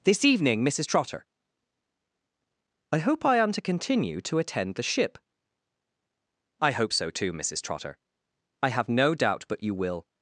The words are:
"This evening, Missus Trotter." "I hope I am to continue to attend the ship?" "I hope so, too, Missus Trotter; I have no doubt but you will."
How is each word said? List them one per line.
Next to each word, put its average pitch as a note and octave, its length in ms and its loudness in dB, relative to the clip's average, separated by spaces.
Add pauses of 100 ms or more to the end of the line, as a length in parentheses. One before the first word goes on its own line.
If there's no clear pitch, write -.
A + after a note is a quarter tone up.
"This G#3 220 4
evening, C#3+ 380 4
Missus C#3+ 240 0
Trotter." - 400 -2 (1600)
"I D#3 100 0
hope C4+ 260 0
I C4+ 100 4
am A3 160 2
to G3+ 100 -4
continue F3 600 -2
to - 180 -2
attend F#2+ 360 -4
the A#2+ 80 -6
ship?" - 360 -2 (1400)
"I D3 100 2
hope A2+ 220 -2
so, E2 180 -2
too, F#2 220 -4
Missus D#2 300 -8
Trotter; D2 360 -8 (640)
I C3+ 60 2
have A#2+ 200 -2
no C3+ 280 2
doubt G#2+ 320 0
but - 160 -6
you G#2 100 -2
will." F2+ 320 -4 (160)